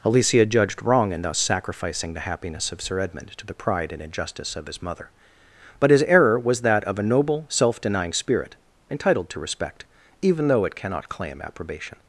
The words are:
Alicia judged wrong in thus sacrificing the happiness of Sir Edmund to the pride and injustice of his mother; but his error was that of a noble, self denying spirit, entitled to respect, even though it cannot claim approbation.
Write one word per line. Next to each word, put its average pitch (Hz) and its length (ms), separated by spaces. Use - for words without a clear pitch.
Alicia 117 420
judged 107 360
wrong 117 300
in 85 100
thus 82 160
sacrificing 92 760
the 82 80
happiness 85 500
of 85 100
Sir 95 180
Edmund 85 380
to - 80
the - 80
pride 85 380
and 78 100
injustice - 540
of 78 100
his 76 160
mother; 87 300
but 143 120
his 143 120
error 127 360
was 120 220
that 110 240
of 98 120
a 101 60
noble, 147 460
self 117 300
denying 92 340
spirit, - 420
entitled 143 400
to - 100
respect, - 460
even 165 260
though 120 180
it 80 100
cannot 95 340
claim 71 320
approbation. 78 580